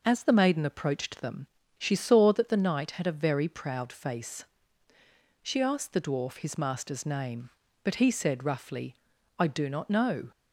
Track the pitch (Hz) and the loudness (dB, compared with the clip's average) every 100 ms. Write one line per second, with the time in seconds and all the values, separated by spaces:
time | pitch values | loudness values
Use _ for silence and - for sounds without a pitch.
0 | 233 240 - 226 185 165 147 - 151 143 | 2 2 4 6 6 4 -2 -2 -2 -2
1 | - - 127 107 135 _ _ _ - 196 | -6 -8 -10 -10 -14 _ _ _ -2 -2
2 | - 233 208 208 226 208 190 147 151 - | 6 8 8 6 0 2 2 0 -4 -4
3 | 180 151 160 143 160 - 143 127 123 - | -4 0 2 2 0 -4 -6 -6 -6 -6
4 | 139 120 117 - - _ _ _ _ _ | -6 -6 -8 -14 -18 _ _ _ _ _
5 | _ _ _ _ - 269 262 285 - 180 | _ _ _ _ -6 -2 0 -2 -4 -4
6 | 151 131 127 - 151 - 139 127 - 139 | -2 -4 -4 -6 -8 -4 -4 -4 -8 -8
7 | 147 139 131 117 123 _ _ _ - - | -6 -6 -6 -8 -12 _ _ _ -6 2
8 | 254 - 156 127 139 135 - 127 127 _ | 2 2 -2 -2 -4 -4 -8 -10 -10 _
9 | _ _ _ - 170 143 143 147 - 208 | _ _ _ -2 -2 0 -4 -4 -2 0
10 | 240 147 120 _ _ | 0 -4 -8 _ _